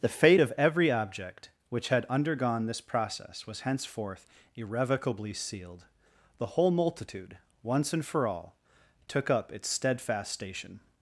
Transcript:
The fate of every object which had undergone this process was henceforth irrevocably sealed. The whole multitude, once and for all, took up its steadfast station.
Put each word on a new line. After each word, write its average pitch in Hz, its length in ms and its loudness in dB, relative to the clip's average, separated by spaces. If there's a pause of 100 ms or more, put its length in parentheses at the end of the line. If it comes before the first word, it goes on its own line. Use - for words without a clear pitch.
The 120 80 2
fate 170 320 8
of 123 180 4
every 160 320 4
object 101 600 -2 (180)
which 120 220 -4
had 123 200 4
undergone 127 560 0
this 113 140 -4
process - 680 -4
was 107 160 -12
henceforth 110 680 -6 (280)
irrevocably 117 800 -2
sealed. 90 520 -10 (520)
The - 80 -2
whole 180 240 2
multitude, 110 680 -2 (260)
once 135 300 0
and 160 120 -2
for 139 220 0
all, 85 280 -6 (520)
took 143 240 0
up 117 200 0
its - 160 -10
steadfast 117 640 -2
station. 95 500 -10 (200)